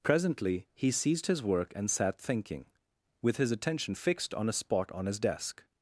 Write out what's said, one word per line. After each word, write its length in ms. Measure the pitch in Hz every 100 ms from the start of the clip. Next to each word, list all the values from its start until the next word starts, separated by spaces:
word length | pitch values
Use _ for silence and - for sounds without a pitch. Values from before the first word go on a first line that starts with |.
Presently 640 | - 156 180 139 95 92 -
he 180 | _ 131
ceased 360 | 131 143 165 -
his 160 | 175
work 300 | 107 90 87 101
and 140 | 101
sat 300 | - 98 -
thinking, 460 | - 117 - 71 - _ _ _ _ _
with 160 | 117 117
his 140 | 123
attention 420 | 113 - 160 -
fixed 400 | 98 - 175 -
on 140 | - 110
a 40 |
spot 400 | - - 98 92
on 140 | 92 95
his 120 | 104
desk. 440 | 110 80 - - _ _